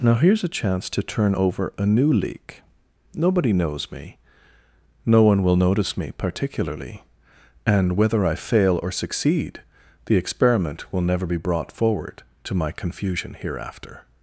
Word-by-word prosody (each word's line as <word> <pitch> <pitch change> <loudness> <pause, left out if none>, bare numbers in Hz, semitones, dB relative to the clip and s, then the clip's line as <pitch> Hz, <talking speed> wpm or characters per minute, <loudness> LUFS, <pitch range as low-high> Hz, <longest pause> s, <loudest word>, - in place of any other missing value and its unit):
Now, 115 -1 +6
here's 190 - +4
a 180 - -1
chance 95 - -2
to 100 +2 -2
turn 105 -2 0
over 95 0 -1
a 100 - -2
new 125 +9 +4
leak. - - -4 0.5
Nobody 175 - +2
knows 80 -6 -1
me; - - -14 0.9
no 115 -1 +6
one 100 -2 +5
will 90 0 +3
notice 95 +2 +2
me - - -5
particularly; - - -5 0.6
and 95 -4 +3
whether 110 -1 +3
I - - 0
fail 95 -7 +2
or 90 +1 -5
succeed, - - -1 0.4
the - - +2
experiment 105 -12 +1
will 95 - -1
never 90 +1 0
be 85 0 -1
brought 85 -1 -3
forward 110 -3 -2 0.2
to - - -5
my 80 -4 -1
confusion 90 +2 -5
hereafter." - - -10
95 Hz, 150 wpm, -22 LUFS, 90-110 Hz, 0.9 s, Now